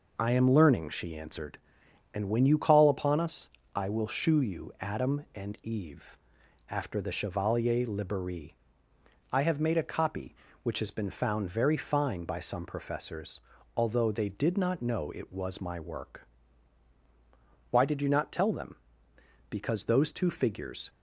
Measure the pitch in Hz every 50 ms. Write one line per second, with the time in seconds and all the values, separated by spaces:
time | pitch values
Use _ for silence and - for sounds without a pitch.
0 | _ _ _ - 113 117 123 127 127 127 131 147 160 156 123 87 80 73 - -
1 | - 85 82 78 78 76 - - 78 73 - - _ _ _ _ _ _ _ _
2 | _ _ - 104 104 95 107 117 131 139 151 151 - - 151 151 151 147 131 -
3 | - 143 147 156 170 160 - - - - - _ _ _ _ 101 98 101 107 113
4 | 110 107 - - - 160 160 151 135 107 87 80 78 - - _ 95 98 104 113
5 | 127 131 143 143 143 _ - 101 98 101 101 - - 110 113 107 87 78 71 82
6 | - - - _ _ _ _ _ _ _ _ _ _ - 104 101 - - - 104
7 | 92 95 90 - - 98 90 98 95 107 117 120 117 120 120 120 123 120 101 101
8 | 101 90 104 95 92 90 90 85 73 - _ _ _ _ _ _ _ _ _ _
9 | _ - _ _ _ - - 135 143 165 151 143 156 160 165 165 151 - - -
10 | 160 151 - - - - - - - - - _ _ 117 110 - 110 95 - -
11 | 101 95 - - 127 117 107 110 101 90 90 113 123 147 156 139 - - - 143
12 | 147 131 101 87 85 - 85 90 - - - 90 85 - - 87 - - 82 78
13 | - - 85 80 76 - - - _ _ - - - _ _ - 117 113 107 120
14 | 117 110 104 113 107 101 92 _ 143 165 180 196 185 180 185 - 120 120 120 95
15 | 76 78 - 92 - - 92 95 92 92 92 - 92 87 87 85 78 85 80 67
16 | 65 _ - - - _ _ _ _ _ _ _ _ _ _ _ _ _ _ _
17 | _ _ _ _ _ _ - _ _ _ _ _ _ _ - 120 135 143 151 139
18 | 143 139 143 147 156 - - - 190 220 165 101 67 - - _ _ _ _ _
19 | _ _ _ - - _ _ _ _ _ - 104 - - 117 101 - - 117 131
20 | 156 - - - 185 180 - - 131 117 98 82 73 64 64 - - - _ _